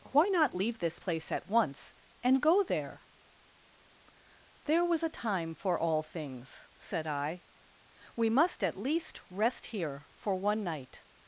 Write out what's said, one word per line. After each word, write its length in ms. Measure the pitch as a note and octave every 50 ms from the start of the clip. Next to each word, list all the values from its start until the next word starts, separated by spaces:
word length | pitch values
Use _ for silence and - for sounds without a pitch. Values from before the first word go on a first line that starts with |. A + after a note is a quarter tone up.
| _ -
Why 160 | - C#4 F4 G#4
not 260 | F#4+ F4+ D#4 - -
leave 240 | F3+ G3+ A3+ A#3 -
this 200 | F3 E3 -
place 360 | - - F#3+ E3 D#3+ - -
at 160 | E3 C#3 - F3
once, 440 | G3+ A#3 G3+ C#3 C#3 - - - - - - - - -
and 180 | - B3+ C4 C4+
go 220 | B3+ D#4 F4 G4+
there?" 400 | F#4+ - F#3+ D#3 C#3+ C#3 A#2 - - - - - - - - - - - - - - - - - - - - - - - - - - - - - - - - - -
"There 200 | - D#4 E4+ F4
was 180 | F4 E4+ D#4
a 60 | E4 D#4+
time 460 | - - - A#3 G3+ F3 E3 E3 E3
for 240 | - - F#3+ F3 -
all 240 | - E3 D#3+ D#3
things," 680 | D#3 - - E3 D3+ C#3 C3 B2 B2 - - - - - - -
said 280 | - - G#3 E3 D#3
I. 360 | D#3+ D3 C#3+ C#3+ D3+ F3 F3+ - - - - - - - - - - - - - - -
"We 160 | - A3+ A3
must 320 | A3+ B3+ D#4+ F4+ - -
at 140 | G#3+ E3+ -
least 460 | - G#3+ C4+ D#4 E4+ - - - - - -
rest 380 | F3+ F#3+ G#3+ A#3+ - - -
here 400 | - - G3+ E3+ D3 C#3 C#3+ C#3+ -
for 240 | - - - G#3+ F#3+
one 260 | F#3 F#3+ G#3 G#3+ A3
night." 400 | G#3 F3+ D#3+ D3 B2+ - - - - - - - -